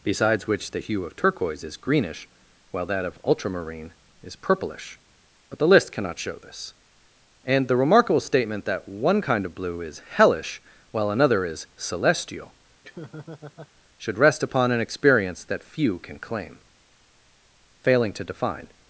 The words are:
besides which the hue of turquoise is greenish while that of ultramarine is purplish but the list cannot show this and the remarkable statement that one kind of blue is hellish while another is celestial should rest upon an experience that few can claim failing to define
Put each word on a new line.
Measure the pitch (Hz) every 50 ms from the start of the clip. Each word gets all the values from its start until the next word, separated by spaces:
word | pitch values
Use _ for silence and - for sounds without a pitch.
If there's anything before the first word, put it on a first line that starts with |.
| _
besides | 107 98 - 110 110 113 104 -
which | - 104 95 - -
the | - 90
hue | 82 - 110 98 90
of | 78 -
turquoise | - - 190 185 - 92 85 76 71 -
is | 78 -
greenish | - - 123 147 156 104 82 78 - - _ _ _ _ _ _ _ _ _
while | - 90 90
that | 85 101 95 90
of | 87 - - -
ultramarine | - 95 - - 104 92 87 82 80 80 80 80 82 - _ _ _ _ _ -
is | 87 -
purplish | _ - - 190 - - 80 - - - - - _ _ _ _ _ _ _ _ _ _ _
but | - -
the | 147
list | 165 190 160 - -
cannot | - - 101 87 85
show | - - 98 82
this | - - - - - - - _ _ _ _ _ _ _ _ _ _ _ _ _ _ _
and | 127 131 135 131
the | 120 127
remarkable | 123 135 151 190 233 233 - 175 139
statement | - - - 131 120 107 107 101 -
that | 107 95 87 - -
one | 98 101 117 165 196 214
kind | 190 147 120 104 95
of | 87 76
blue | - 92 87 85 85
is | 85 78 76 - - -
hellish | - - 220 175 95 80 78 - - - _ - - - _ _
while | - 113 104 104
another | 104 120 143 139 117 95 92
is | 85 80 - - _ _
celestial | - - - 90 85 110 156 170 - - - - 87 - - _ _ _ _ _ _ _ - _ 175 160 113 - 156 143 - 160 - 151 147 _ - 151 _ _ _ _ _ _ _
should | - - 95
rest | 101 135 151 139 -
upon | - 123 - 131 123 123
an | 123 117
experience | 110 - - - - 143 131 113 98 92 85 - -
that | - 101 90
few | - - - - 151 117 92 85
can | - - 76 -
claim | - - 113 107 87 - - - _ _ _ _ _ _ _ _ _ _ _ _ _ _ _ _ _ _ _ _ _ _ _ _
failing | - 131 127 123 117 104 -
to | - -
define | - 90 - - 110 80 - - - - _ _